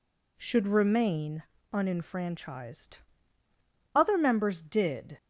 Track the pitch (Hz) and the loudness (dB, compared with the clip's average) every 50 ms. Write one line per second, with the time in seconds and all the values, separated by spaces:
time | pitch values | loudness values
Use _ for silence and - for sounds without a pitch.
0 | _ _ _ _ _ _ _ _ - - - 240 196 202 202 214 202 202 208 233 | _ _ _ _ _ _ _ _ -8 0 2 2 2 4 2 4 4 4 4 4
1 | 233 208 165 156 151 151 151 156 - _ _ _ _ _ - 202 196 190 180 170 | 2 2 0 -2 -4 -6 -8 -10 -12 _ _ _ _ _ -4 -2 0 0 -2 -4
2 | 160 - - 185 180 175 170 - - - 135 127 123 117 139 - - - - - | -6 -6 -6 -6 -6 -6 -6 -8 -10 -12 -12 -12 -12 -12 -14 -16 -18 -18 -20 -20
3 | - _ _ _ _ _ _ _ _ _ _ _ _ _ _ _ _ _ _ 285 | -20 _ _ _ _ _ _ _ _ _ _ _ _ _ _ _ _ _ _ 2
4 | 320 415 415 349 311 269 233 214 214 208 185 165 160 151 - 214 196 160 139 117 | 4 4 2 2 2 2 2 2 0 -2 -2 -4 -10 -2 0 0 0 0 -2 -6
5 | - - 143 - _ | -10 -16 -20 -20 _